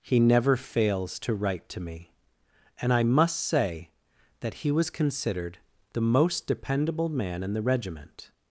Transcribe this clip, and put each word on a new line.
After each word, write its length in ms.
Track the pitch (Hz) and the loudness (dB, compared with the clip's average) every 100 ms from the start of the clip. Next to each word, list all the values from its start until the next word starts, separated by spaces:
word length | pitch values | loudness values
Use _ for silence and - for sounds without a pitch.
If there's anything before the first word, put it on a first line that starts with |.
"He 180 | - 123 | 2 4
never 380 | 117 120 127 127 | 6 6 4 0
fails 600 | - 120 107 98 92 - | 0 0 0 0 -4 -8
to 160 | - | -6
write 340 | 104 101 90 _ | -2 -2 -4 _
to 100 | - | -10
me, 340 | 87 82 87 _ _ _ _ _ _ - | -8 -10 -16 _ _ _ _ _ _ -4
and 100 | 123 | 0
I 120 | 123 | 2
must 360 | 117 135 165 - | 4 4 2 0
say 520 | - 151 101 82 85 _ _ _ _ _ | -2 0 0 -4 -12 _ _ _ _ _
that 160 | 117 | -8
he 160 | - 147 | -4 -2
was 180 | 147 165 | 0 -2
considered 720 | - 147 - 117 90 87 87 _ _ _ | -2 -2 -2 -4 -4 -6 -10 _ _ _
the 80 | 120 | -2
most 460 | 113 123 175 - - | 2 4 2 0 -4
dependable 640 | 127 - 139 151 160 165 | -4 -2 -2 -2 -2 -2
man 340 | 147 95 90 | -2 -4 -4
in 100 | 95 | -4
the 80 | 107 | -2
regiment." 720 | 110 127 101 76 - - - _ _ | 0 0 -2 -10 -14 -20 -20 _ _